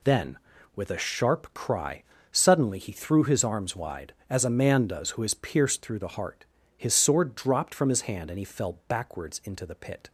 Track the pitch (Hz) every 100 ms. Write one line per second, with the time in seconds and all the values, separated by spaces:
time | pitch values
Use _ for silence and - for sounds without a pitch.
0 | - 131 69 - _ - - - 98 87
1 | - - 120 156 - - - 104 73 73
2 | _ _ _ - - 180 117 95 - -
3 | - 156 143 135 117 107 92 95 78 69
4 | 69 _ _ 131 127 120 139 135 107 95
5 | - - 110 - - 160 135 - - 107
6 | 92 - 95 - - _ _ _ 120 -
7 | - 151 160 - 131 131 170 - 139 120
8 | - 92 80 95 95 - 95 87 _ 117
9 | 123 - 80 - - 95 85 82 - -
10 | -